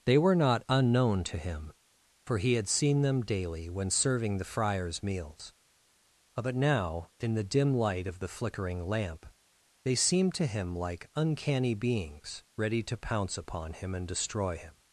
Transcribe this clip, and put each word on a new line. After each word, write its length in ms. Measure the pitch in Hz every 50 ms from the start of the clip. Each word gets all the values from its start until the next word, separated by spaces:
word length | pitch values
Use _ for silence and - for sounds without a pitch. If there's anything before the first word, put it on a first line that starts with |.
| _
They 120 | 123 123
were 180 | 147 160 190 185
not 280 | 175 156 131 120 110 -
unknown 560 | - 127 135 131 120 120 123 127 117 104 95 87
to 120 | - -
him, 360 | 80 - 87 82 78 78 80 - _ _ _ _ _ _ _ _ _ _
for 120 | - 127
he 160 | 101 - 127 120
had 140 | 117 104
seen 340 | - - - 147 143 143 143
them 200 | 143 139 135 131 117
daily 460 | - 110 95 92 85 82 82 82 85
when 200 | 87 95 98 95
serving 480 | - - - 139 127 120 113 104 101
the 80 | 95 92
friar's 580 | - - 123 110 104 101 95 90 87 82 - -
meals; 500 | 101 95 92 82 76 - - - - _ _ _ _ _ _ _ _ _ _ _ _ _ _ _ _ _
but 200 | - 113 131 123
now 560 | 127 135 151 147 117 92 82 80 85 82 - _ _
in 160 | - 117 110
the 80 | 110 104
dim 300 | 95 - 139 143 143 135
light 340 | 120 113 104 95 92 90
of 120 | 95 87 92
the 80 | 95
flickering 600 | 90 - - 120 110 - - 95 90 90 90 85
lamp 380 | 90 107 113 104 87 82 - - - _ _ _ _ _ _ _ _ _ _ _
they 120 | 127 127
seemed 380 | 113 - - 180 185 190 185 -
to 100 | - 170
him 280 | 120 98 107 92 87 87
like 340 | 87 87 87 87 85 - - _
uncanny 580 | 151 156 160 156 - - 147 139 131 127 123 117
beings 680 | 101 117 123 123 110 85 76 73 73 - - - - - _ _
ready 280 | - 107 110 110 117 110
to 140 | - 123
pounce 400 | - - - 117 107 98 92 -
upon 360 | 95 82 - - 87 80 82 82
him 220 | - 98 95 92
and 120 | 90 90
destroy 500 | 87 92 - - - - 107 98 92 85
him. 200 | 78 - 82 - _ _ _